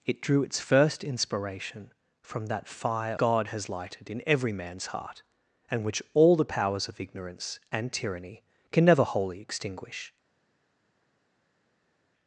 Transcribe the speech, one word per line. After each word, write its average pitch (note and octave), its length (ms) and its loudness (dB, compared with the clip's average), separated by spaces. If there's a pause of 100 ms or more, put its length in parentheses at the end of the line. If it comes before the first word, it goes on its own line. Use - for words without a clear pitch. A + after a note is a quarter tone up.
It - 180 -4
drew C#3+ 200 2
its - 180 -4
first C#3+ 440 4
inspiration G2+ 880 -6 (300)
from A2 240 -8
that G#2 200 -6
fire A2+ 480 -4
God A#2 320 2
has G#2 200 -8
lighted F2+ 420 -10
in A2+ 160 -8
every B2+ 260 2
man's F#2 340 -10
heart, - 360 -10 (480)
and A#2 140 -2
which G#2+ 180 -4 (120)
all E3 220 10
the D3+ 80 2
powers G2+ 440 -2
of G#2+ 120 -14
ignorance F#2 600 -10 (120)
and A#2+ 200 -4
tyranny F#2 520 -8 (260)
can E3 140 4
never D#3+ 200 8
wholly F#2+ 360 -2
extinguish. - 720 -10 (2250)